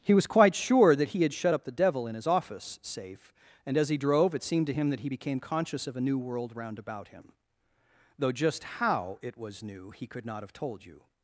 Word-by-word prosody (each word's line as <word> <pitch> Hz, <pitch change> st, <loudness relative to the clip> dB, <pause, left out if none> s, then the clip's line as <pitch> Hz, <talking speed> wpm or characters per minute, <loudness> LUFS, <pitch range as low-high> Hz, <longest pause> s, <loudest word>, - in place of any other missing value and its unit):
He 205 Hz, -, +5 dB
was 195 Hz, -, +5 dB
quite 210 Hz, -5 st, +7 dB
sure 250 Hz, -, +6 dB
that 145 Hz, +1 st, -1 dB
he 190 Hz, -, -3 dB
had 155 Hz, -3 st, +2 dB
shut 175 Hz, +2 st, +1 dB
up 155 Hz, -, -2 dB
the 130 Hz, -, -10 dB
devil 130 Hz, -6 st, +1 dB
in 110 Hz, -, -8 dB
his 110 Hz, -, -10 dB
office 175 Hz, 0 st, -2 dB
safe, 95 Hz, +1 st, -12 dB, 0.3 s
and 135 Hz, +2 st, -3 dB
as 150 Hz, -1 st, +2 dB
he 150 Hz, -, 0 dB
drove 145 Hz, +5 st, +3 dB
it 140 Hz, -, -5 dB
seemed 165 Hz, -2 st, 0 dB
to 140 Hz, -, -2 dB
him 150 Hz, 0 st, -1 dB
that 135 Hz, -, -5 dB
he 140 Hz, -, -6 dB
became 135 Hz, 0 st, -5 dB
conscious 160 Hz, -1 st, -5 dB
of 140 Hz, -, -8 dB
a 125 Hz, -, -6 dB
new 135 Hz, +1 st, 0 dB
world 120 Hz, -2 st, -7 dB
round 115 Hz, -2 st, -10 dB
about 105 Hz, -3 st, -12 dB
him, -, -, -23 dB, 0.9 s
though 130 Hz, -3 st, 0 dB
just 155 Hz, +4 st, -1 dB
how 100 Hz, -, -2 dB
it 120 Hz, -1 st, -11 dB
was 110 Hz, -2 st, -13 dB
new 100 Hz, -2 st, -14 dB
he 125 Hz, -, -13 dB
could 125 Hz, -1 st, -13 dB
not 110 Hz, -2 st, -9 dB
have 100 Hz, -, -17 dB
told -, -, -9 dB
you. -, -, -23 dB
135 Hz, 245 wpm, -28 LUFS, 115-160 Hz, 0.9 s, quite